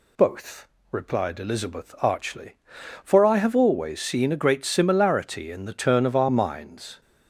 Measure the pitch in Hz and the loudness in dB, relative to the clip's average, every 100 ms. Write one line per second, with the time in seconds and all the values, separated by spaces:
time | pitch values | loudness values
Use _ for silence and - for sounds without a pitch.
0 | _ - 180 - - - - _ _ 101 | _ 2 2 2 -18 -20 -20 _ _ -10
1 | - 110 90 87 98 113 101 82 - - | -4 -4 -4 -6 -6 -4 -6 -10 -14 -2
2 | 113 92 - - 87 _ _ - - - | 0 0 -6 -14 -18 _ _ -20 -18 -18
3 | - 196 208 220 220 247 247 107 80 78 | 4 6 6 4 2 4 2 2 -4 -6
4 | - 123 131 156 143 135 - - 180 190 | -4 -2 -2 0 0 0 -2 0 2 4
5 | 202 131 - - 80 90 98 - - 123 | 2 0 -4 -12 -10 -10 -10 -2 2 4
6 | 127 131 131 120 92 73 78 - - - | 4 2 2 2 0 -4 -16 -18 -20 -20
7 | _ _ | _ _